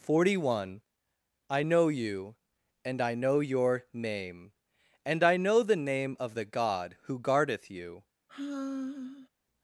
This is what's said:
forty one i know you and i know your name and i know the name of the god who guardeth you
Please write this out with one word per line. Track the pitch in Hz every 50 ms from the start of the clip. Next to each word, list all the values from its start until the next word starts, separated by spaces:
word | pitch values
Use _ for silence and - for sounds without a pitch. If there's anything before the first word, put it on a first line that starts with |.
forty | - - 151 160 175 202 202 185 156
one | 127 117 104 98 95 95 104 _ _ _ _ _ _ _ _ _ _ _ _ _
i | _ 139 143
know | 151 160 170 170 170 156
you | 151 127 113 107 101 95 95 104 113 _ _ _ _ _ _ _ _ _ _
and | 127 131 123
i | 123 120 120
know | 120 127 131 139 147
your | 147 135 131 127 123 127 127 123 - _
name | - 120 117 110 107 101 95 90 87 87 87 101 _ _ _ _ _ _ _ _ _ _ _
and | 135 160 165 165
i | 170 180
know | 180 185 196 220 233 247
the | 202 214 165
name | 143 143 135 135 135 135 127 -
of | 127 117 110
the | 117 107
god | 104 - 123 117 110 98 90 87 87 - _ _
who | - 135 127
guardeth | 113 139 131 143 151 139 113 - - -
you | 98 90 87 87 87 90 _ _ _ _ _ _ - 277 277 285 285 277 269 269 269 269 262 262 277 277 254 254 277 277 262 _ _ _ _ _ _ _